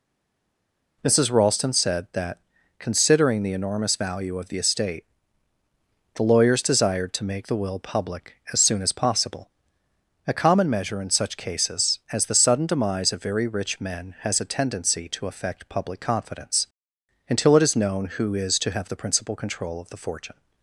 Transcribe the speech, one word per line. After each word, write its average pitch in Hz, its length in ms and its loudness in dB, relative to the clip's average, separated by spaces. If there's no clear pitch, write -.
Missus 131 260 4
Ralston 117 420 4
said 90 400 -2
that, 90 280 -6
considering 123 640 4
the 98 120 -2
enormous 101 420 -2
value 92 440 -4
of 90 100 -8
the 95 100 -6
estate, 87 460 -2
the 113 100 0
lawyers 117 380 6
desired 95 500 2
to - 120 -6
make 98 240 -6
the 120 100 -2
will 95 220 -4
public 92 580 -6
as - 80 2
soon 101 200 2
as 92 100 -2
possible - 580 -2
a 131 60 -2
common 180 340 4
measure 104 320 -2
in 92 100 -8
such - 260 -2
cases, - 640 -4
as 107 140 -2
the 110 80 -4
sudden 127 320 4
demise 101 460 0
of 92 100 -10
very 107 240 0
rich 104 340 -4
men 92 420 -8
has 104 180 0
a - 40 -4
tendency 92 640 -2
to - 200 -6
affect - 400 -8
public 92 320 -6
confidence, - 680 -4
until 147 300 6
it 160 60 8
is 147 120 2
known 98 300 0
who 104 280 -2
is 95 240 -2
to 107 140 -2
have 95 160 -4
the 95 80 -6
principal - 400 -4
control 87 460 -8
of - 80 -18
the 104 80 -14
fortune. - 380 -10